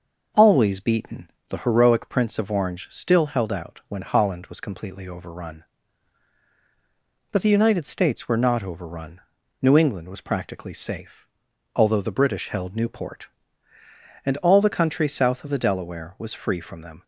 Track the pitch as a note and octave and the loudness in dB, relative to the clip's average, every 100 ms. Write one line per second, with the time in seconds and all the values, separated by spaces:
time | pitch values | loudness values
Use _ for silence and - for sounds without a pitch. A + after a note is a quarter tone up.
0 | _ _ _ - A3 D#3+ G#2 G2 - A2+ | _ _ _ 6 8 8 4 0 -2 -2
1 | - G#2+ F#2 _ _ F2+ B2+ A#2 A#2+ A#2 | -4 -14 -14 _ _ -4 0 4 4 4
2 | - - A#2 - G2+ G2+ F#2 F2+ - - | 0 -2 -2 -4 -2 -2 -2 -6 -6 -6
3 | - F3+ D3+ C3 G#2+ G2 - - _ G2 | 2 2 2 -2 -2 -4 -6 -18 _ -8
4 | - A#2+ G2+ F2 - - - F#2 G2 F#2 | 0 2 2 -2 -10 -12 -10 -8 -10 -10
5 | F#2 F2+ E2+ E2+ E2 D#2 _ _ _ _ | -10 -10 -10 -10 -10 -12 _ _ _ _
6 | _ _ _ _ _ _ _ _ _ _ | _ _ _ _ _ _ _ _ _ _
7 | _ _ _ G3 G#3+ G3+ A3 G3 - - | _ _ _ -2 2 4 4 2 -2 0
8 | F3 A2+ - A#2 B2 A#2+ G2 E2+ E2+ E2 | 0 0 0 2 2 0 -4 -8 -10 -10
9 | D#2+ F2 _ _ _ _ C3 D3 D#3 G2 | -10 -16 _ _ _ _ 4 6 4 -2
10 | E2+ F#2+ - G2 - - G2+ E2+ - F2+ | -10 -12 -4 -6 -4 -12 -6 -2 -2 -4
11 | F2+ - _ _ _ _ _ - G#2+ G#2+ | -10 -20 _ _ _ _ _ 2 4 4
12 | G2 G2 C3+ G2 - G2 F#2 G#2 A#2 - | 0 0 0 -2 -6 -6 -4 -4 -4 -4
13 | F2+ - - _ _ _ _ - - - | -12 -12 -20 _ _ _ _ -20 -20 -20
14 | - - - C3+ E3+ G3 G3+ - E3 - | -20 -6 -4 0 4 6 4 2 -2 0
15 | D3+ - B2+ B2+ C#3+ C#3 A#2 F#2 F2 E2+ | -2 2 0 0 -6 -2 0 0 -4 -8
16 | E2 - A2+ - - F2+ - E2+ E2 D#2+ | -10 -8 -4 -4 -2 -4 -6 -14 -14 -16